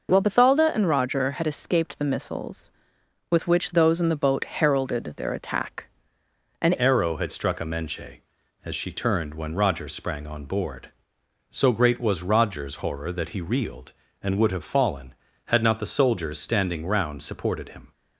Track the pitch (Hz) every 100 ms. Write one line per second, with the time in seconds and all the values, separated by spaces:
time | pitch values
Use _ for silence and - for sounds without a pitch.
0 | - 190 196 - 254 277 320 - 190 143
1 | 127 135 135 135 156 - - 170 160 -
2 | 147 127 - - - - - _ _ _
3 | _ _ _ 165 170 175 - 170 160 170
4 | 170 156 139 135 - - 151 139 131 120
5 | - - 117 117 - - - - - _
6 | _ _ _ _ _ _ 160 180 123 127
7 | 85 78 85 - 95 87 82 82 80 -
8 | - - _ _ _ _ - 80 95 82
9 | 123 95 78 78 78 85 101 82 73 -
10 | 90 73 76 76 71 98 82 65 - _
11 | _ _ _ _ _ - 131 107 123 120
12 | 117 87 90 110 113 87 71 - 87 71
13 | 76 87 82 98 85 127 82 62 65 _
14 | _ _ 98 98 110 92 - 139 120 69
15 | 67 - _ _ - 117 113 110 101 -
16 | 131 101 78 78 - 110 92 82 85 104
17 | 80 71 - - 113 80 73 - - _
18 | _